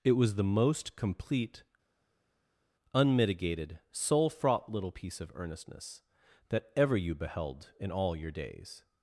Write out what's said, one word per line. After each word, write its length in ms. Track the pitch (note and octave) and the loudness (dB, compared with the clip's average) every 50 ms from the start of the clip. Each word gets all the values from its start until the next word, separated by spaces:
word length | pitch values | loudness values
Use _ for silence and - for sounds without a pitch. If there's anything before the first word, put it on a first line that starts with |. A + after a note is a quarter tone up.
| _ | _
It 100 | C3 A#2+ | 4 6
was 200 | B2+ B2 A2 G2+ | 6 4 4 4
the 100 | G2+ G2 | 2 2
most 540 | G2 G2+ A2 A#2 C#3+ D#3 - - - _ | 2 4 4 4 4 2 0 -6 -12 _
complete, 680 | - - G2+ F2+ - - - D3 B2+ A#2 A2 - - - _ _ _ _ _ _ _ _ _ _ _ _ _ _ _ _ _ _ _ _ _ _ _ _ _ - | -4 -2 -2 -2 -4 -6 -4 -2 -2 -2 -4 -10 -20 -20 _ _ _ _ _ _ _ _ _ _ _ _ _ _ _ _ _ _ _ _ _ _ _ _ _ 2
unmitigated, 880 | B2+ C#3+ C#3 C3 B2 A2+ G2+ F#2+ F2 F#2 E2+ E2 D#2+ D#2 D2 E2 E2 _ _ | 4 6 6 6 6 4 4 2 -2 -2 -2 -2 -4 -6 -8 -10 -16 _ _
soul 380 | - - - - D3+ D3+ D#3+ D#3 | -10 -8 0 2 2 4 2 2
fraught 400 | D3+ - - C3+ A#2+ G#2+ - - | -2 0 2 2 2 2 -2 -4
little 200 | A2 G#2 F#2+ F2+ | -6 -4 -4 -4
piece 300 | - - - F2+ - - | -8 -8 -10 -10 -10 -10
of 120 | E2 D#2 - | -12 -12 -10
earnestness 680 | - F2 E2 D#2 - - - - - - - - - _ _ _ _ _ _ _ _ _ _ | -10 -8 -8 -8 -10 -12 -18 -16 -16 -16 -16 -18 -20 _ _ _ _ _ _ _ _ _ _
that 200 | - A2 - _ _ | -4 -4 -4 _ _
ever 200 | C#3 C#3+ C#3 B2+ | 2 4 4 4
you 200 | G2+ F2 E2+ D#2+ | 0 0 -2 -4
beheld 580 | D2 E2 D2+ - - D#2+ C#2 C2+ C#2 - - _ _ | -4 -6 -8 -6 -6 -6 -6 -8 -10 -16 -20 _ _
in 100 | - G2 | -8 -6
all 240 | E2 F#2+ F#2+ F2+ E2+ | -2 -2 -2 -2 -2
your 160 | D#2 D#2 D#2+ | -4 -8 -8
days. 540 | D2+ D#2+ C#2+ G1+ G1+ G1+ - - - - _ _ _ _ | -8 -8 -10 -10 -10 -14 -18 -18 -20 -20 _ _ _ _